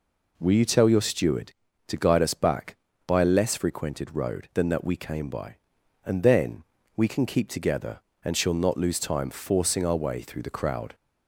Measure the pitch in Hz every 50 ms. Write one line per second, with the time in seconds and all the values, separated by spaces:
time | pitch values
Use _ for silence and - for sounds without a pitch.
0 | _ _ _ _ _ _ _ _ 80 87 101 110 117 - - 123 113 113 113 107
1 | 104 - - - - 82 69 58 55 - _ _ _ _ _ _ _ - - -
2 | - 90 85 82 82 78 - _ - 87 73 - - - - _ _ _ _ _
3 | _ - 90 90 90 87 92 98 107 110 - - - 85 - - - 76 71 -
4 | 71 - 78 73 65 60 52 50 - _ _ 92 87 85 85 - - 87 90 -
5 | - - 78 78 76 69 60 53 50 - - _ _ _ _ _ _ _ _ _
6 | _ - 95 92 87 123 127 92 69 58 55 52 - _ _ _ _ _ _ -
7 | 113 110 - - 131 - - 135 104 - - - 85 85 73 67 - 58 53 -
8 | _ _ _ _ _ 82 85 - - 92 85 85 87 92 - - 87 90 85 -
9 | - - 80 71 69 67 - - - - 101 92 87 - - 98 90 85 85 82
10 | 76 69 62 62 57 - - 62 58 - - - - 76 65 58 57 53 - _
11 | _ _ _ _ _